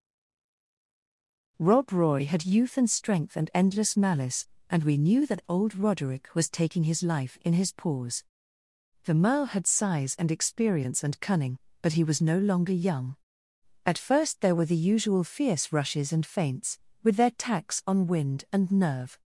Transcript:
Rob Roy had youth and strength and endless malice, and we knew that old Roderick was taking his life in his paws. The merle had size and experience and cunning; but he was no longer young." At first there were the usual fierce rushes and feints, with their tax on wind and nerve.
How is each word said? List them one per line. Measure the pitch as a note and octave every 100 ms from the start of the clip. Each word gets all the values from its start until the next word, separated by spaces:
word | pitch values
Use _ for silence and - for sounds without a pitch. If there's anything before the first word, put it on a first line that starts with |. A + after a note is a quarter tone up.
| _ _ _ _ _ _ _ _ _ _ _ _ _ _ _ -
Rob | E3 A#3+ C4+
Roy | F#3 E3 C#3
had | C#3+ E3+
youth | F3+ G#3 B3 -
and | A#3
strength | - - F#3 - E3
and | D#3
endless | F3+ F#3+ G3 G#3
malice, | G#3 G3 D#3 B2+ - - - _
and | F3
we | D3+ D3
knew | D#3 B3 D4
that | F3+ -
old | F3+ G#3+
Roderick | F#3+ G#3 F#3 C3+ C3 -
was | E3 D#3+
taking | - D#3+ F3
his | D#3+ E3
life | F3 D#3 C3 -
in | F3+
his | E3+ F#3+
paws. | - F3 C3+ A#2+ - _ _ _ _ _ _ _ _
The | -
merle | D#3 G3+ C#4+
had | C4+ G3+
size | - - G3+ D#3+ C3+ -
and | E3
experience | D#3+ - - A3+ E3+ B2+ -
and | D3 D3
cunning; | - F#3 C3 B2+ - _
but | E3+
he | D#3+
was | D#3+ D3
no | D#3+ E3+
longer | G3+ F3+ F3
young." | F#3 F#3+ C#3+ B2+ C3+ _ _ _ _ _ -
At | - F3
first | - C#4 D#4 -
there | G3
were | E3+ D#3+
the | E3+ F3
usual | G#3+ G#3+ F#3+
fierce | E3+ - C#4+ D#3+ -
rushes | D3+ C#3 D3+ C#3+
and | D#3+
feints, | D#3 - D3 B2+ - - - -
with | A3+
their | G#3 A#3+
tax | - B3 G#3 - - -
on | G3 F3
wind | E3+ C#3 C3+ -
and | G3 F#3
nerve. | G3 E3+ C3 B2+ - _